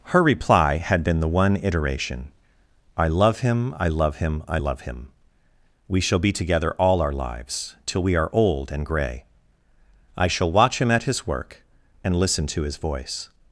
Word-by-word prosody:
Her 180 0 +5
reply 80 - +4
had 85 0 0
been 85 0 +1
the 80 - 0
one 95 +4 +3
iteration: 70 -7 -3 0.7
"I 80 - +2
love 105 +8 +3
him 120 +1 0
I 90 - +1
love 80 -2 0
him 80 -1 -3
I 80 - -2
love 70 -3 -3
him. 60 +2 -13 0.8
We 95 -1 0
shall 90 +1 +2
be 100 +3 +2
together 85 -4 -1
all 95 -2 +3
our 70 -2 -1
lives, 65 0 -7
till 95 - -2
we 95 -1 +1
are 80 0 +1
old 90 -12 +1
and 75 +1 -5
grey. 70 -6 -4 0.9
I 90 -1 +3
shall 85 0 0
watch 130 +8 +5
him 120 - +2
at 115 0 +3
his 130 -8 -2
work, 75 -6 -7 0.4
and 90 -2 0
listen 90 -4 +1
to 85 - -3
his 75 -1 -6
voice. 70 -6 -6
80 Hz, 180 wpm, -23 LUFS, 75-95 Hz, 0.9 s, Her